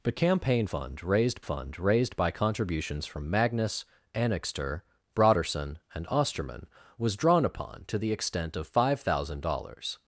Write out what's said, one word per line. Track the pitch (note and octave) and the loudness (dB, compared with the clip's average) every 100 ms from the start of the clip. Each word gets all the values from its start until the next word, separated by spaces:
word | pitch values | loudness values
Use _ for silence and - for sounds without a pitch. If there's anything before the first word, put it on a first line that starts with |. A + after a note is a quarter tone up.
The | - | -2
campaign | - E3+ F#3 C3+ A#2+ | 2 2 2 4 2
fund | G#2 D#2 B1+ C#2+ | 2 -2 -6 -6
raised | E2+ G#2 A#2+ - | 2 4 4 0
fund | - C#2+ C2 D2+ | -6 -6 -6 -2
raised | F#2+ A2+ C3 - | 2 4 2 0
by | E2+ | -2
contributions | - G#2+ G#2+ G2 D#2 - D2 | 2 -2 0 -2 -2 -2 -6
from | - - D2 | -6 -8 -2
Magnus, | G#2 A#2 A#2 A2 - - _ _ | 2 2 0 -2 -4 -12 _ _
Annixter, | A#2 A#2+ G#2 - - C#2 D#2 _ _ _ | -2 0 0 -4 -6 -4 -6 _ _ _
Broderson, | - G#2+ G2 D#2+ D#2 C#2+ D2+ _ | 4 6 6 2 -4 -6 -10 _
and | - E2 | -12 -2
Osterman | C#3 - - C2+ A#1+ - _ - - | 0 0 -4 -8 -10 -16 _ -20 -4
was | A2+ | -2
drawn | G2 D#3+ F3 | 2 4 4
upon | B2 - - - - | 4 -2 -10 -10 -6
to | G#2+ | -2
the | A2 | -2
extent | A2 - F2+ E2 F2+ | -2 -2 -2 -2 -6
of | E2 | 0
five | - B2+ C#3+ | 2 2 0
thousand | - D2 C#2+ D2 | 0 0 -2 -4
dollars. | D#2+ C2 - - - - _ | -4 -4 -6 -12 -12 -12 _